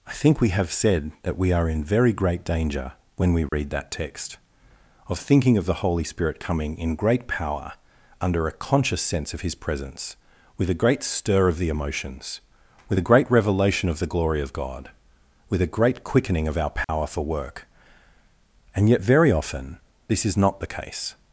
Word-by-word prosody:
I - - -9
think 150 -2 +4
we 120 - +5
have 95 -2 -1
said 85 -9 +1
that - - -4
we 90 0 +2
are 85 -2 +2
in 80 -1 -3
very 115 +10 +4
great 90 -4 -1
danger 75 -6 -3 0.2
when 90 -2 +2
we 85 -1 +2
read 75 0 -4
that - - -6
text, - - -7 0.7
of - - -4
thinking 130 -4 +5
of 100 - -1
the 95 +1 -2
Holy 85 -2 +1
Spirit 75 - -3
coming 80 -2 -4
in 80 -1 -3
great 120 +8 +1
power, 75 -5 -5 0.5
under 85 -3 0
a - - -4
conscious 140 -2 +1
sense 75 -4 -2
of - - -8
His - - -4
presence, 70 -3 -7 0.4
with - - -1
a - - -1
great - - +3
stir 95 -2 +2
of 90 - +1
the 90 -2 -1
emotions, 70 -3 -6 0.5
with 95 - +2
a 90 - 0
great 125 +3 +7
revelation 100 -5 +3
of 80 -3 -3
the - - -2
glory 80 -3 -1
of 70 - -7
God, 65 0 -8 0.6
with 95 -2 -1
a 90 - +3
great 120 +8 +1
quickening 90 - +1
of 75 - -4
our - - -1
power 80 -1 -3
for 75 - -5
work, 75 -4 -6 1.1
and 105 +3 +4
yet 120 - +6
very 140 +4 +6
often 65 +1 -4 0.3
this - - +1
is - - 0
not 100 0 +3
the - - -7
case. - - -7
85 Hz, 190 wpm, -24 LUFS, 75-105 Hz, 1.1 s, great